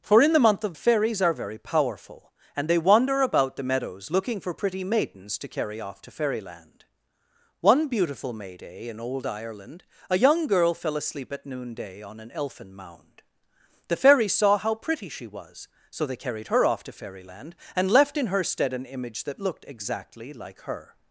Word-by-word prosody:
For 215 +2 +7
in 305 +4 +5
the 315 - +7
month 220 -4 +5
of 190 -7 -4
Fairies 220 +2 +2
are 170 -3 +4
very 105 +2 -8
powerful, 140 - -3 0.2
and 145 +3 -3
they 170 0 +4
wander 235 +10 +5
about 135 - +2
the 135 - -5
meadows 130 -5 -3
looking 190 +3 -1
for 180 -1 -5
pretty 190 -1 -3
maidens 105 - -2
to - - -9
carry 105 +1 -5
off 100 - -10
to - - -15
Fairyland. 95 - -6 0.8
One 260 - +5
beautiful 160 - -2
May 95 -4 -11
Day 90 +6 -12
in 115 -1 -9
old 130 +3 -5
Ireland, 110 - -8 0.3
a 185 - +3
young 300 - +4
girl 170 -5 +3
fell 160 -3 -4
asleep 140 -2 -4
at 140 - -8
noonday 120 -7 -9
on 105 +2 -13
an 110 +1 -14
Elfin 130 -9 -7
Mound. 95 -4 -18 0.7
The 170 - 0
Fairies 265 -5 +7
saw 205 -1 +5
how 220 +2 -1
pretty 320 +8 -4
she - - -9
was, - - -13 0.2
so 155 - -3
they 130 -2 -6
carried 115 -5 -7
her - - +4
off - - +1
to - - -11
Fairyland, 95 - -14 0.2
and 185 +2 +1
left 285 +4 +6
in 275 -6 0
her 195 0 0
stead 130 - 0
an 130 +1 -6
image 125 -3 -7
that 140 - -7
looked 190 -4 -5
exactly 115 -8 -8
like - - -14
her. - - -9
150 Hz, 195 wpm, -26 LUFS, -, 0.8 s, For